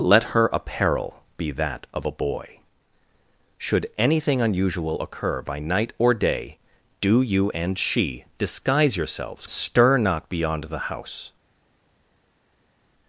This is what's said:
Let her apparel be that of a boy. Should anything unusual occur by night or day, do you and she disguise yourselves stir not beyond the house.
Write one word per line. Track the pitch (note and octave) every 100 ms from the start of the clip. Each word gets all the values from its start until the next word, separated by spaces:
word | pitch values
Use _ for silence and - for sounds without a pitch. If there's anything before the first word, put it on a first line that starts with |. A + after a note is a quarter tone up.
Let | E2+ G#2+ -
her | A#2 A2+
apparel | - - - F2+ C#2 G1+ - _ -
be | D#2+
that | C#2 D2+ A#1+ -
of | - D2
a | D2
boy. | C#2+ C2+ - - _ _ _ _ _ _ _ _ _ _
Should | - G2 - -
anything | B2 D#3+ D3+ C3
unusual | A2+ F#2 F#2+ F2 D#2+ D#2
occur | D#2 - G2 C2+
by | C2+ D2
night | D#2 F#2+ A#2 -
or | A#2+
day, | A2+ F#2 B1+ A#1+ - _ _ _ _
do | G2 A#2
you | B2+ F#2+ G2
and | E2 F2 F#2+
she | - B2 E2 B1+ - _
disguise | G2+ - - C#3 D3
yourselves | G2 D2+ - A1+ G2+ -
stir | - - - B2 C3+
not | G2+ D#2+ -
beyond | E2+ D#2+ D#2 C#2+
the | D2 -
house. | - - - - _ _ _ _ _ _ _ _ _ _ _ _ _ _ _ _ _